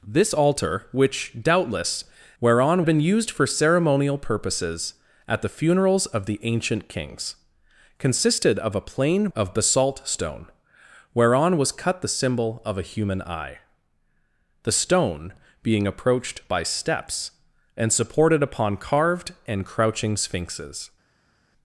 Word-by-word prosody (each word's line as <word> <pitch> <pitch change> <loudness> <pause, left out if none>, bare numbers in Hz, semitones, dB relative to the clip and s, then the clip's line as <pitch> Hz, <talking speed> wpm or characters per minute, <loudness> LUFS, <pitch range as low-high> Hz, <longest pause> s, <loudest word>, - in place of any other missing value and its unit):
This 110 - +2
altar, 145 -1 +1
which, 135 +1 0
doubtless, 175 +7 +1 0.3
whereon 130 +10 +4
been 160 -2 +4
used 210 +8 +2
for 140 - +2
ceremonial 140 -1 +3
purposes 95 - -4 0.3
at - - -2
the - - -2
funerals 190 +4 +2
of 110 -4 -5
the 105 -1 -4
ancient 115 -3 -2
Kings, - - -8 0.6
consisted 230 - +3
of 110 -2 -4
a - - 0
plain 170 - 0
of 100 -4 -2
basalt 135 +4 +2
stone, - - -4 0.6
whereon 130 +10 +4
was 140 -1 +2
cut 185 0 -3
the - - -5
symbol 120 -3 -1
of 105 -3 -4
a - - -3
human 95 0 -4
eye, 85 -2 -9 1.0
the - - -1
stone 85 +6 +2 0.3
being 110 -3 +1
approached 125 +5 -2
by - - -1
steps - - -3 0.4
and 110 -1 +1
supported 155 +5 +4
upon 110 -6 -1
carved 165 - 0
and 100 -5 -4
crouching 110 +1 -1
sphinxes. 90 -3 -5
125 Hz, 130 wpm, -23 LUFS, 105-155 Hz, 1.0 s, whereon